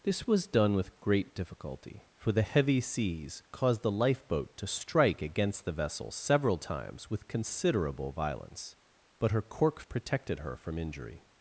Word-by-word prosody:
This 195 Hz, -1 st, 0 dB
was 205 Hz, -6 st, +3 dB
done 105 Hz, -3 st, +5 dB
with 95 Hz, -1 st, -2 dB
great 100 Hz, -2 st, +1 dB
difficulty, 65 Hz, -, -10 dB
for -, -, 0 dB
the 110 Hz, +1 st, +4 dB
heavy 135 Hz, +6 st, +4 dB
seas 90 Hz, -, -3 dB
caused 125 Hz, -4 st, +2 dB
the 110 Hz, -, +1 dB
lifeboat 120 Hz, +6 st, 0 dB
to -, -, -8 dB
strike -, -, +3 dB
against 100 Hz, +7 st, -1 dB
the 90 Hz, -, -2 dB
vessel 75 Hz, -1 st, -4 dB
several 140 Hz, -9 st, +3 dB
times 75 Hz, -, -8 dB
with 105 Hz, -1 st, -5 dB
considerable 80 Hz, -, -1 dB
violence, 75 Hz, -3 st, -6 dB, 0.4 s
but 115 Hz, -2 st, +2 dB
her 110 Hz, 0 st, +2 dB
cork 155 Hz, +8 st, +1 dB
protected -, -, -3 dB
her 60 Hz, -, -7 dB
from 80 Hz, -, -8 dB
injury. 80 Hz, -4 st, -8 dB
105 Hz, 160 wpm, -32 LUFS, 80-125 Hz, 0.4 s, done